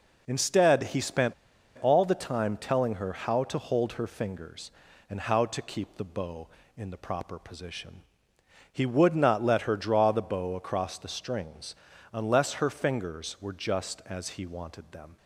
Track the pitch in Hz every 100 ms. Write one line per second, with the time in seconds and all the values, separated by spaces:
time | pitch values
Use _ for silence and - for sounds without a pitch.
0 | _ _ - 127 - 196 175 131 113 139
1 | - - 120 - _ _ _ - 123 156
2 | 185 180 - 123 107 104 - 131 123 101
3 | 98 - - 120 131 147 - 123 117 -
4 | 113 - 104 92 80 82 - - - -
5 | _ 101 110 113 117 - - - 95 -
6 | 92 92 90 82 82 - _ - 98 90
7 | - 90 - 85 - 85 87 - - 90
8 | _ _ _ _ _ - - - 131 120
9 | 175 156 139 107 120 113 - 107 104 107
10 | 107 107 104 95 90 92 - 98 92 -
11 | - - - 120 80 76 - - - -
12 | - 113 110 123 143 - 147 - 147 127
13 | 90 80 80 - 101 92 - 95 - -
14 | - 92 90 - 87 87 85 - 80 82
15 | 76 85